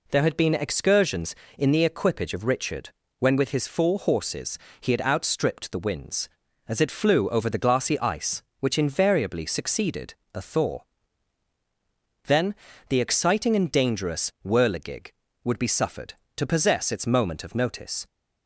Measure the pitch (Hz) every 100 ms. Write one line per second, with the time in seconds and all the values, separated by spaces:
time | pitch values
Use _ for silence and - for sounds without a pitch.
0 | _ 143 156 151 160 165 143 - 185 202
1 | 185 87 82 - - - 139 156 160 -
2 | 190 - 85 92 107 131 - 73 - _
3 | _ _ 127 135 135 131 - - 165 196
4 | - 117 - 71 64 - - - - 117
5 | 131 156 - - 135 - - 95 104 80
6 | 62 - - _ _ _ - 110 151 -
7 | 214 165 95 113 113 92 123 127 - 151
8 | 120 76 - - _ _ 135 - 147 139
9 | 190 180 98 85 78 - - - 202 78
10 | 62 - _ 101 - 160 127 65 _ _
11 | _ _ _ _ _ _ _ _ _ _
12 | _ _ - 147 190 208 - - _ 131
13 | 117 - 170 214 240 214 175 147 127 107
14 | 92 80 - _ 95 117 120 85 71 64
15 | - _ _ _ 123 120 123 - 104 -
16 | - - _ - 139 165 196 143 - 110
17 | 117 127 98 78 82 113 123 - - -
18 | - _ _ _